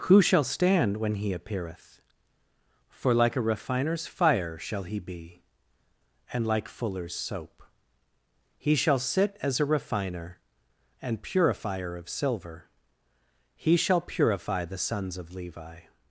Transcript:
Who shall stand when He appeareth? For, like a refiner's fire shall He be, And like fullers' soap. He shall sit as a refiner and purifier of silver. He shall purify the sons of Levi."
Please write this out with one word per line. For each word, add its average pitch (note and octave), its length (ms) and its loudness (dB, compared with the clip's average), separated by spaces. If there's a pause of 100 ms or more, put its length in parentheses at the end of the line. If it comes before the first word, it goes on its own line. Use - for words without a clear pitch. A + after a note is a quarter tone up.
Who G3 160 10
shall E3 220 4
stand D#3 540 2
when G#2+ 180 0
He G2+ 160 -2
appeareth? F2 680 -8 (880)
For, - 240 0
like A#2 220 4
a C3 60 0
refiner's B2+ 680 -2
fire F#2 500 0
shall G2 260 -6
He G2 160 -6
be, F2 440 -12 (920)
And A#2 140 -2
like A2 200 0
fullers' F#2 460 -6
soap. - 480 -8 (960)
He D3+ 160 0
shall C#3+ 240 4
sit F#3+ 460 0
as C3+ 160 -2
a D3+ 60 2
refiner F#2+ 760 -2 (600)
and A2+ 200 -4
purifier G2 720 0
of F2 140 -12
silver. F2+ 560 -4 (920)
He E3 220 4
shall F3 240 2
purify G2+ 640 0
the F2+ 140 -10
sons F#2+ 380 -4
of F2 180 -12
Levi." E2+ 460 -10 (300)